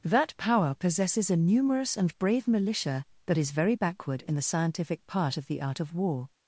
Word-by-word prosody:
That 245 - +2
power 215 -11 +2
possesses 185 +6 +1
a 180 - +3
numerous 260 +9 +3
and 180 -6 -1
brave 230 +7 +1
militia 195 - 0 0.2
that 175 -2 +2
is 145 -3 0
very 160 +11 +2
backward 170 - -3
in 155 - 0
the 145 - -2
scientific 165 +2 -1
part 175 -8 -1
of 145 -3 -7
the 150 - -5
art 135 +2 -4
of 165 0 -6
war. 165 -8 -2
175 Hz, 195 wpm, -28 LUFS, 150-215 Hz, 0.2 s, a